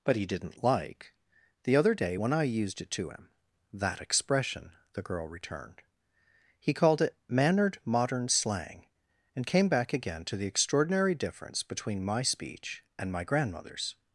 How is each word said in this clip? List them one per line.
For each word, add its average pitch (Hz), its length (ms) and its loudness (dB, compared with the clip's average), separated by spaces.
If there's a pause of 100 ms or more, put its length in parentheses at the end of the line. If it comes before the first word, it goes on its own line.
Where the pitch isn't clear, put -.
"But 135 120 4
he 104 100 0
didn't 92 380 -6
like, 117 500 0 (500)
the 127 120 4
other 170 180 6
day 90 240 0
when 107 180 0
I 160 100 2
used 110 380 -2
it - 100 -10
to 87 180 -4
him, - 220 -16 (420)
that 98 280 -2
expression," - 760 -2 (160)
the 98 80 -4
girl 87 240 -4
returned. 80 560 -12 (760)
"He - 120 0
called 160 300 4
it - 140 0 (120)
'mannered 185 580 2
modern 123 420 0
slang' 90 600 -2 (460)
and 127 120 -4
came 190 240 4
back 127 240 2
again 82 320 -4
to - 100 -4
the 98 100 -2
extraordinary 175 680 2
difference - 480 -6
between 98 420 -6
my 107 180 0
speech - 640 -6 (140)
and 95 120 -4
my 87 140 -4
grandmother's." 113 720 -4 (200)